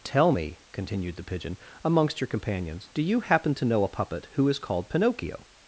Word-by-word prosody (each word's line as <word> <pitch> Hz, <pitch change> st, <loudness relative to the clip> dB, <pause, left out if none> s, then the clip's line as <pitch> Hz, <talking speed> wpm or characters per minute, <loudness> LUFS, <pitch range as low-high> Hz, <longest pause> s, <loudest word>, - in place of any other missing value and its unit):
"Tell -, -, +5 dB
me," -, -, -1 dB
continued 95 Hz, -3 st, -5 dB
the 85 Hz, -, -11 dB
Pigeon, 90 Hz, -1 st, -7 dB, 0.3 s
"amongst 160 Hz, -2 st, +3 dB
your 130 Hz, -, -2 dB
companions, 90 Hz, -5 st, -5 dB
do 150 Hz, -, 0 dB
you 205 Hz, +10 st, +2 dB
happen 165 Hz, -8 st, +3 dB
to 135 Hz, -, -2 dB
know 115 Hz, -4 st, +4 dB
a 100 Hz, -, +1 dB
puppet -, -, -5 dB
who 135 Hz, 0 st, +3 dB
is 140 Hz, 0 st, +2 dB
called 90 Hz, -7 st, -4 dB
Pinocchio?" 230 Hz, +9 st, 0 dB
115 Hz, 200 wpm, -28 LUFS, -, 0.3 s, Tell